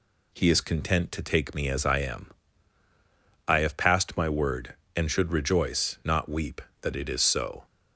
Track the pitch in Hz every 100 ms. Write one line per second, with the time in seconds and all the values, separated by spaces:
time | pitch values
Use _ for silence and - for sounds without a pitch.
0 | _ _ _ - 87 82 - 80 - 90
1 | 87 - 78 82 73 78 71 67 67 69
2 | 67 50 50 - _ _ _ _ _ _
3 | _ _ _ _ - 80 78 - 90 90
4 | - - 80 76 71 64 62 - _ -
5 | 80 - 85 82 71 92 71 - - -
6 | 82 80 - 78 73 - - _ 82 69
7 | 69 64 - - 58 - - _ _